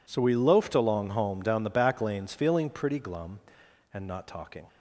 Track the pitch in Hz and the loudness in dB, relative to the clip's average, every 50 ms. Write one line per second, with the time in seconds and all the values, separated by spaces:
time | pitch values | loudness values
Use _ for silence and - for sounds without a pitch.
0 | _ - - 135 123 123 120 120 123 151 180 214 214 - - 139 117 113 107 104 | _ -6 -2 2 2 4 4 4 6 6 6 6 4 4 0 2 2 4 2 0
1 | 101 98 101 113 107 101 95 95 92 110 110 110 107 104 101 123 123 127 127 - | -2 -2 -2 -2 -2 -2 -4 -2 -2 0 0 0 -2 0 2 4 2 2 2 0
2 | 113 107 101 98 98 98 - - 143 156 170 170 156 147 - - - 139 147 143 | -4 -4 -4 -4 -6 -10 -6 -2 0 2 2 0 0 -4 -6 -4 -4 -4 -4 -4
3 | 120 95 87 85 82 85 98 101 _ - - - - _ _ _ _ _ - 101 | -6 -8 -8 -8 -8 -10 -12 -16 _ -20 -20 -20 -20 _ _ _ _ _ -12 -10
4 | 95 92 92 92 - - - 85 80 - - 78 80 - _ _ | -8 -8 -8 -8 -10 -12 -14 -14 -14 -12 -16 -18 -18 -18 _ _